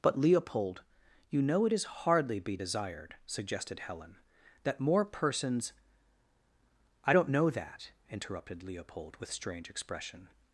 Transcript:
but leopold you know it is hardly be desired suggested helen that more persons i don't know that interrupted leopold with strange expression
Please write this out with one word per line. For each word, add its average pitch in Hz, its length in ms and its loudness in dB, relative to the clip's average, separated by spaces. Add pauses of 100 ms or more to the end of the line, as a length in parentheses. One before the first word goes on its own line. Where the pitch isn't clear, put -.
but 147 160 4
leopold 135 640 4 (460)
you 143 120 2
know 160 240 4
it 220 80 2
is 214 120 0
hardly 143 560 2
be 95 180 -4
desired 92 720 -6
suggested - 560 -6
helen 82 380 -12 (440)
that - 180 -2
more 160 240 4
persons 131 680 -2 (1300)
i 139 100 6
don't 175 160 6
know 147 220 4
that - 420 -10 (160)
interrupted 92 540 -8
leopold 87 540 -10
with - 140 -12
strange 87 400 -8
expression - 580 -10 (240)